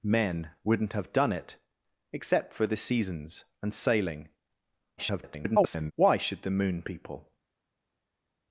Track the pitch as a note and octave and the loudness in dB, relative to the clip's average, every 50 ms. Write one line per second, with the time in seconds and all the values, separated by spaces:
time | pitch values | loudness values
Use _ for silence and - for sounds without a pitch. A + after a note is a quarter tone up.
0 | - G#2 G#2+ A2+ A2 F#2+ F2 E2+ D#2+ D#2 - _ _ G#2 A2+ G#2 A2 G2+ - G#2+ | 2 2 2 2 2 0 -2 -4 -6 -8 -14 _ _ 0 2 2 0 -2 -2 -6
1 | F#2 - - C3 C#3+ B2 F#2+ E2 - - - _ _ _ _ _ _ _ _ _ | -6 0 0 2 2 2 0 -4 -8 -12 -20 _ _ _ _ _ _ _ _ _
2 | _ _ - - - - - E3 - - - - A2 G2+ A2 G2+ - - B2+ A#2+ | _ _ -6 -2 2 2 2 2 0 -4 -2 -2 0 0 2 2 2 2 2 0
3 | G#2 F#2+ F2 D2+ D2+ E2+ - - - _ _ _ - G#2 - - - B2+ A#2 G#2+ | 0 -2 -4 -8 -6 -4 -6 -6 -6 _ _ _ -6 -2 0 2 2 4 2 2
4 | G2 F2 D#2 D2+ D#2+ - _ _ _ _ _ _ _ _ _ _ _ _ _ - | 0 -2 -6 -8 -14 -18 _ _ _ _ _ _ _ _ _ _ _ _ _ -10
5 | - - G2+ F2+ - - - D2+ D2+ - A2+ G#2 F#2 - - D#2+ D#2 D2+ _ - | -6 -4 -4 -6 -6 -12 -14 -6 -4 2 4 4 4 4 2 -2 -2 -4 _ 4
6 | F2 G3 C3 G2+ - - G2 E2+ - G2 F#2+ G2 G2 F#2+ F2+ E2+ - - F#2 - | 4 4 4 2 0 -4 -6 -4 -4 -2 0 0 0 0 -2 -4 -6 -8 -10 -10
7 | _ - D2 C2+ - _ _ _ _ _ _ _ _ _ _ _ _ _ _ _ | _ -14 -14 -14 -14 _ _ _ _ _ _ _ _ _ _ _ _ _ _ _
8 | _ _ _ _ _ _ _ _ _ _ | _ _ _ _ _ _ _ _ _ _